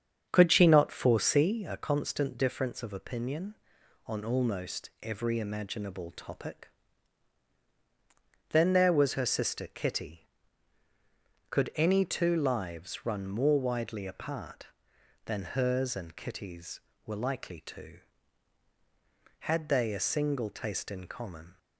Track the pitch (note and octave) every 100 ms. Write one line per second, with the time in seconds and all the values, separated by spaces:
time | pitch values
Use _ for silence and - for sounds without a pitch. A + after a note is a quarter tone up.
0 | _ _ _ - F3 - F3 D3+ C#3+ -
1 | E3+ D3+ - C#3+ E3 A3+ D#3+ G2 - D3
2 | - - C#3 A#2+ C3 - B2+ - G#2+ G2
3 | - A#2+ A#2+ D3 G3 - _ _ _ _
4 | - G#2+ G#2+ B2+ B2 G2 F2+ - - _
5 | A2+ G#2 A#2 A#2 G#2 G#2 G#2 A2 G2+ F#2+
6 | E2+ - - F2 D#3 - - _ _ _
7 | _ _ _ _ _ _ _ _ _ _
8 | _ _ _ _ _ D#3 F3 F#3 F3+ D#3+
9 | C#3 - B2 - A2+ - F2+ - - -
10 | D#2 E2 _ _ _ _ _ _ _ _
11 | _ _ _ _ _ - C3 - E3 F#3+
12 | F#3+ - F3 E3+ C#3 A#2+ F#2 E2 F2 -
13 | A#2+ G#2 G2 G#2 C#3+ D3 B2+ A#2+ A2+ A2
14 | F#2+ - - A#2 D#2 - - _ _ _
15 | _ _ - G#2 F#2 C3 B2+ B2+ C3 G2
16 | E2 - - - G2 F2 F2 - _ _
17 | - G#2 B2 C3 - E2 - - E2 E2+
18 | _ _ _ _ _ _ _ _ _ _
19 | _ _ - _ - D#3+ D3+ C3+ A2+ G2+
20 | - D3+ D3 C#3 A2 - A2+ F#2+ - F#2+
21 | F#2 - A2+ E2 E2 F#2 _